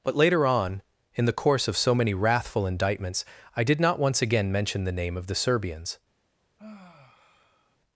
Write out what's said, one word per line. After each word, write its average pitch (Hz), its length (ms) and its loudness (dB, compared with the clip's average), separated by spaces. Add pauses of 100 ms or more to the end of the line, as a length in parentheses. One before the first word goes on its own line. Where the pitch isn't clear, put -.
But 123 120 -2
later 160 300 4
on, 98 360 0 (340)
in 120 100 2
the 117 80 2
course 139 340 2
of 104 100 -2
so - 160 2
many 117 200 0
wrathful 110 520 0
indictments, 92 580 -2 (320)
I 120 80 0
did 147 160 2
not 170 200 2
once 135 220 0
again 107 300 0
mention 101 320 -2
the 92 80 -2
name 87 260 -4
of 92 100 -8
the 98 80 -4
Serbians. 92 640 -4 (2000)